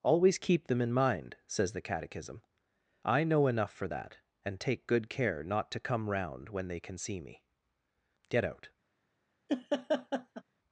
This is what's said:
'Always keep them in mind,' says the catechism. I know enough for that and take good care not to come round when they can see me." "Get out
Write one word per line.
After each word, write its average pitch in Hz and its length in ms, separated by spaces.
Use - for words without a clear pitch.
'Always 170 340
keep - 300
them 123 140
in 120 120
mind,' 120 420
says 98 280
the 92 80
catechism. 78 600
I 135 200
know 156 240
enough 113 240
for - 160
that 69 300
and 98 160
take - 280
good 117 220
care 92 340
not 101 280
to 117 80
come 110 300
round 87 400
when 95 180
they 87 120
can 92 180
see 92 240
me." - 220
"Get 117 140
out - 280